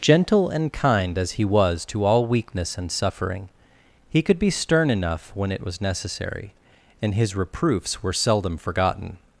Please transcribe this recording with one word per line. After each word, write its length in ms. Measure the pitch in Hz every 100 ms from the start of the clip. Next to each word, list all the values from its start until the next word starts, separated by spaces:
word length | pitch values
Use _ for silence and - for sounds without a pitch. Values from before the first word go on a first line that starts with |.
Gentle 480 | - 160 185 208 175
and 240 | 156 156
kind 420 | - 139 107 92
as 180 | 90 90
he 120 | -
was 400 | 104 104 92 85
to 180 | - 107
all 220 | 101 117
weakness 500 | 120 120 - 95 85
and 160 | - 87
suffering, 580 | - 98 - 92 95 98 _ _ _ _ _ _
he 140 | 156
could 160 | 160 175
be 100 | 202
stern 400 | - - 160 156
enough 400 | 104 85 80 -
when 160 | 101 98
it 120 | 95
was 160 | - 90
necessary, 760 | 98 92 - - 92 - 101 _ _ _ _ _
and 100 | 107
his 220 | 98 113
reproofs 680 | 98 92 - 170 101 - -
were 120 | 95
seldom 440 | - - 104 95 82
forgotten. 600 | - 90 92 - 90 92 _ _